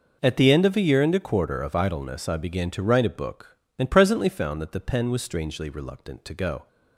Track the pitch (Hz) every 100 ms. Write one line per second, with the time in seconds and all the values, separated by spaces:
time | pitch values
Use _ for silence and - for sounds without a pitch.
0 | _ _ 135 - 131 147 196 196 180 135
1 | 151 190 - 104 80 67 71 87 95 80
2 | 67 65 - 82 85 92 87 92 98 123
3 | 110 - 64 - - _ _ - 131 190
4 | 196 226 190 - 76 78 80 92 - 123
5 | 120 123 - 87 78 76 76 73 65 65
6 | - 64 - 82 90 67 _ _ _